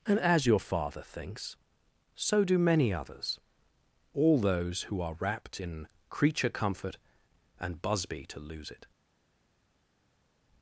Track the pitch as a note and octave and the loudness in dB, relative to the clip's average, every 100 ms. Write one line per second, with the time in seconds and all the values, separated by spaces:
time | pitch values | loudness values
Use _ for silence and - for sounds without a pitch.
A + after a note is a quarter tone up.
0 | - G3+ F3 E3+ B2+ G#2 - F2+ D2+ D2+ | 2 2 4 4 4 2 2 -2 -2 -8
1 | - - E2 G2+ - - _ _ _ _ | -14 -12 -10 -10 -12 -16 _ _ _ _
2 | _ - - G#3 F#3 F3+ E3+ D#3+ B2 F2 | _ -8 0 2 4 4 6 4 4 0
3 | C#2 - - - _ _ _ _ _ _ | -6 -10 -10 -10 _ _ _ _ _ _
4 | _ C#3 D#3+ D3 G2+ F2+ F2 F2 - G2 | _ 2 4 6 4 2 0 -4 -6 -4
5 | E2+ D#2+ G2 A2 - - F2 D#2+ D#2+ _ | -4 -4 -4 -4 -8 -8 -8 -8 -12 _
6 | _ - D3+ - A#2 - G#2 F#2+ F#2+ - | _ 0 0 2 -2 0 -2 -2 -6 -10
7 | _ _ _ _ _ _ F#2 E2 G2+ G#2 | _ _ _ _ _ _ -8 -4 -2 -2
8 | F2 D2 - - D2+ D#2+ D2+ - - _ | -2 -10 -10 -12 -12 -12 -12 -18 -20 _
9 | _ _ _ _ _ _ _ _ _ _ | _ _ _ _ _ _ _ _ _ _
10 | _ _ _ _ _ _ | _ _ _ _ _ _